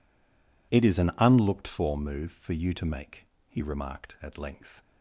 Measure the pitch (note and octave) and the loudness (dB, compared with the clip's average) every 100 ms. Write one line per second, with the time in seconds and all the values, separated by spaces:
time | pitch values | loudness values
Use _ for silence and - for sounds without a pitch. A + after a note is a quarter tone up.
0 | _ _ _ _ _ _ _ A#2+ A2+ F2+ | _ _ _ _ _ _ _ 4 4 4
1 | F2 - A#2+ B2+ G2+ F#2+ - - D#2+ D2 | 0 4 6 6 4 -2 -8 -4 -2 -2
2 | D2 C#2+ E2+ - - E2 F2 F2 E2+ D2 | -4 -6 -8 -12 -8 -4 -2 -2 -4 -6
3 | - - _ _ _ - D2 C#2+ C#2 C#2+ | -10 -20 _ _ _ -8 -6 -6 -8 -12
4 | - - C#2+ D2+ C#2+ C2 - - _ _ | -16 -16 -16 -12 -12 -12 -20 -20 _ _